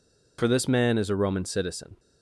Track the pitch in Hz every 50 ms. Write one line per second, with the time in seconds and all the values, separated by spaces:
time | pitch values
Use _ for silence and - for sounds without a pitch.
0 | _ _ _ _ _ _ _ - 120 117 120 127 - - 127 123 120 120 113 110
1 | 101 98 101 95 101 98 95 95 90 - - 101 90 90 - - - - 98 _
2 | _ _ _ _